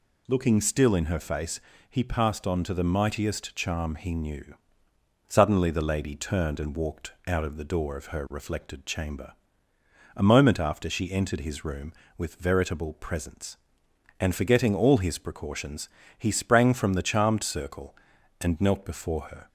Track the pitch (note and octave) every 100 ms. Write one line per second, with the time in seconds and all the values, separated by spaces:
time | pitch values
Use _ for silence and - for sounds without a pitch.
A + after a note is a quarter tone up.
0 | _ _ - B2+ C3 G#2+ - - B2+ F#2
1 | D#2+ E2 - D2+ D#2+ - - - _ C3
2 | B2 - A2 G2+ - F2+ E2+ F2+ F2 F#2+
3 | G#2 G#2+ G#2 G2 - - - E2+ E2 D#2
4 | F2 E2 D2+ D2 C#2 - _ _ _ _
5 | _ _ _ - G2+ G2 F2 D#2+ D#2 D2+
6 | D2 C#2+ - G2 D#2+ D2 D2+ D2 D#2 -
7 | - _ - E2+ D#2 D2+ D2 F2+ D2 C#2+
8 | - D#2+ C#2 D2 - E2 - C2+ - -
9 | D2+ C#2 C2+ _ _ _ _ _ _ _
10 | - - G2 A#2+ C#3+ - D2+ - D#2+ -
11 | F2+ F#2+ F#2+ D2+ D2+ D2 D#2 C#2 D2+ -
12 | _ - E2+ - F2+ F#2 F2+ D#2 E2 -
13 | - E2 - - - - _ _ _ _
14 | _ _ F#2 - G2 B2 A#2+ F#2+ A#2+ C3
15 | F2+ - - - D2+ C#2+ D2 D2+ - _
16 | - _ A2 - - A#2 B2 B2 G#2 F2+
17 | - A2 G#2+ G#2+ - D#2 C#2 - C#2 _
18 | _ _ _ _ F2 E2 G2 G2 - E2
19 | - D#2 - D2+ -